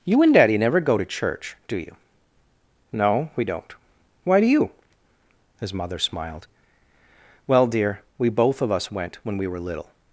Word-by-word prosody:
You 230 - +4
and 315 -2 +7
Daddy 110 -1 +7
never 115 +11 +3
go 150 -10 +2
to 95 - -2
church, - - -6
do - - -4
you?" - - -10 1.0
"No, 105 +9 +1
we 120 - -1
don't." - - -8 0.5
"Why 190 +2 +4
do 225 - +4
you?" 295 +6 +3 0.9
His 105 -4 -8
mother 90 -2 -7
smiled. 80 -2 -4 1.0
"Well, 130 -1 +5
dear, 105 -3 -2 0.2
we 120 -2 +1
both 120 +5 +1
of 125 -5 -1
us - - -2
went 90 -4 -8
when 105 -3 -5
we 95 0 -3
were 90 -1 -7
little. 85 0 -9
110 Hz, 170 wpm, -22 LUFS, 95-135 Hz, 1.0 s, and